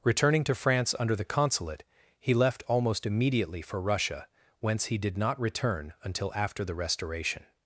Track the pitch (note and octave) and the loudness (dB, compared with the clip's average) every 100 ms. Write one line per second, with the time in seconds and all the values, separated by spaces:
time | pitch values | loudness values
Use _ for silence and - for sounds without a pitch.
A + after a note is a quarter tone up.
0 | B2 - D3 D#3 C#3+ C3 C#3 B2+ A#2+ - | 2 4 4 4 2 0 2 2 0 0
1 | A2+ G#2+ - - D3 - E2 D#2 - _ | 0 0 0 0 2 0 -4 -8 -14 _
2 | _ _ - A#2+ B2+ - - A#2+ A#2+ G#2 | _ _ 2 4 4 2 0 2 2 0
3 | A2 G#2+ C3 B2+ E2+ F2 - G2 F#2+ G2+ | 0 2 2 2 0 -6 -6 -4 0 0
4 | - C#2+ - _ _ _ A2 A2 - A2 | -2 -6 -12 _ _ _ -2 -2 -2 -2
5 | G2+ F#2+ A2 C3+ A2+ - B2+ F2 D2+ - | -2 0 -2 0 -2 0 -2 -2 -6 -10
6 | - F2+ G2 G#2 G#2 - F#2 E2+ E2+ - | -8 -4 -4 -2 -4 -4 -6 -4 -4 -4
7 | E2 E2 D#2+ - - _ | -4 -4 -6 -6 -12 _